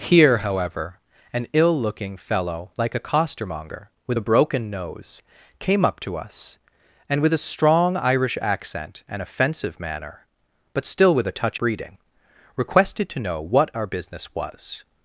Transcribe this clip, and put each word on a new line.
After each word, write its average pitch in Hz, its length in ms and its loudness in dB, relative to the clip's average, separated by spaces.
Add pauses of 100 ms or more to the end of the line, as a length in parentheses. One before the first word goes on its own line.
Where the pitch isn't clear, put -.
Here, 147 380 6
however, 92 560 -4 (360)
an 120 220 -4
ill 160 260 4
looking 101 380 -4
fellow 90 580 -4
like 117 200 -2
a 120 40 -2
costermonger, 98 880 -4 (200)
with 117 120 0
a 110 40 0
broken 117 500 2
nose, 90 500 -10 (380)
came 190 260 2
up 104 160 0
to 87 160 -6
us, - 400 -12 (520)
and 143 120 0
with 156 120 4
a 160 40 2
strong 165 580 2
Irish 127 460 0
accent - 680 -4
and 101 140 -8
offensive 131 580 -2
manner, 76 420 -10 (520)
but - 140 -4
still 190 260 4
with 120 140 2
a 90 40 -2
touch - 280 -4
breeding, 101 400 -4 (580)
requested 180 540 2
to - 80 -6
know 87 220 -4
what 117 340 2
our 110 120 -4
business - 480 -8
was. - 480 -8 (220)